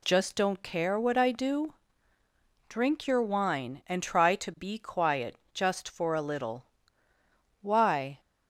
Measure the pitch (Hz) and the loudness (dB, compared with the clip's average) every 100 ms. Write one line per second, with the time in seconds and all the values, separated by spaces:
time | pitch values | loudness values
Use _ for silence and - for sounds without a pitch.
0 | - 185 190 - 202 190 - 175 170 208 | 4 2 2 0 0 0 -6 -2 -2 0
1 | 240 247 254 240 262 285 302 _ _ _ | 0 2 2 0 -2 -2 -4 _ _ _
2 | _ _ _ _ _ _ _ 226 262 311 | _ _ _ _ _ _ _ -2 0 0
3 | - 247 220 202 196 143 123 139 - 180 | 0 0 2 0 0 0 -4 -10 -6 -6
4 | - 185 170 196 - 165 185 214 - - | 0 4 4 4 -6 -10 -10 -10 -8 0
5 | 165 143 117 - _ - 185 185 - - | 0 0 -4 -10 _ -2 -2 -2 -12 -6
6 | 165 156 147 147 117 120 _ _ _ _ | -2 -2 -2 -4 -4 -6 _ _ _ _
7 | _ _ _ _ _ _ 202 220 220 151 | _ _ _ _ _ _ 0 4 4 2
8 | 135 139 _ _ | -4 -12 _ _